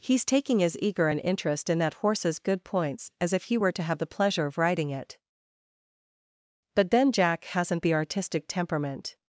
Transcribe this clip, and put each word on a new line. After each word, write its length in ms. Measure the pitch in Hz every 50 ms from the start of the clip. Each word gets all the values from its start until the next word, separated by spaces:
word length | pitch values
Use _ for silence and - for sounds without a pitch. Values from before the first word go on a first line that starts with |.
| -
He's 220 | - 254 247 -
taking 380 | - 262 277 277 - 247 202 180
as 120 | 170 - -
eager 280 | - 208 185 - 165
an 120 | 156 151 147
interest 480 | - 175 185 - - 160 147 147 -
in 100 | - 165 165
that 160 | 165 156 -
horse's 440 | - - 208 214 - - 170 160 -
good 240 | _ 190 196 185
points 480 | _ - - 185 165 143 135 - - - _ _
as 120 | 180 170
if 120 | 185 185 -
he 140 | - 233
were 160 | 233 208 185
to 100 | 175 -
have 140 | 165 165 165
the 80 | 151 160
pleasure 400 | - - - 202 202 190 - 151
of 140 | 143 143 -
riding 320 | 165 170 180 165 151 143
it. 260 | 139 135 - - - _ _ _ _ _ _ _ _ _ _ _ _ _ _ _ _ _ _ _ _ _ _ _ _ _ _ _ _ _ _ _ _
But 160 | 208 196 175
then 200 | 233 240 269 277
Jack 340 | 233 - 180 170 165 - -
hasn't 360 | - - 185 175 - 180 170
the 140 | - 170 165
artistic 480 | 156 156 _ - 202 185 - - 156 -
temperament. 680 | - - 190 170 - 165 151 147 143 139 - - - - _ _ _